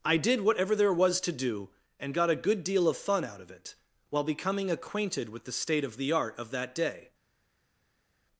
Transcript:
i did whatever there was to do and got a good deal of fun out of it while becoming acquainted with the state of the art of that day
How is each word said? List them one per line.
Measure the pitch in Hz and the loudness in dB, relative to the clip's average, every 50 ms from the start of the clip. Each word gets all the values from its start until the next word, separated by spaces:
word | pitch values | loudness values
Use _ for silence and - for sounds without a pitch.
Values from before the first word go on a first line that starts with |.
| _ | _
i | 165 165 | 2 2
did | 165 139 220 254 226 | 4 4 2 2 4
whatever | 196 208 220 185 185 185 214 | 4 2 4 4 2 0 4
there | 196 208 202 180 | 4 4 4 6
was | 170 185 185 170 - | 4 4 4 4 0
to | - 180 | -2 -4
do | 160 123 131 123 110 101 98 - _ _ _ _ _ _ | -4 -2 -2 -2 -2 -4 -6 -10 _ _ _ _ _ _
and | 127 139 139 | -8 -4 0
got | 170 175 170 | 2 2 2
a | 160 | 2
good | 131 120 185 220 196 151 | 2 2 2 2 2 0
deal | 185 196 185 175 | 0 2 4 4
of | 165 143 | 4 2
fun | - - - 202 190 | 0 0 0 0 0
out | 147 117 104 95 | 0 -4 -10 -14
of | 92 87 | -16 -18
it | 95 - _ - - _ _ _ _ _ _ _ | -18 -18 _ -20 -20 _ _ _ _ _ _ _
while | - 147 | -2 -2
becoming | 143 151 151 151 - 190 196 196 196 190 | 0 0 -4 -2 -2 -2 -2 0 0 -2
acquainted | 170 - - - - 208 214 190 - 143 117 107 | -2 -4 -4 -6 -4 -4 -2 -2 -2 -4 -6 -6
with | 107 120 | -10 -12
the | _ - | _ -8
state | - - - - 160 151 | -8 -6 -2 0 0 0
of | 139 123 110 | 0 -2 -6
the | 120 135 135 | -4 -2 0
art | 160 160 131 113 - - | 0 0 0 -2 -6 -8
of | 120 110 | -8 -6
that | 127 127 127 123 | -6 -6 -6 -6
day | - 165 165 143 98 87 - - _ _ _ _ _ _ _ _ _ _ _ _ _ _ _ _ _ _ _ _ _ _ _ _ _ | -2 -2 -2 -2 -2 -8 -16 -20 _ _ _ _ _ _ _ _ _ _ _ _ _ _ _ _ _ _ _ _ _ _ _ _ _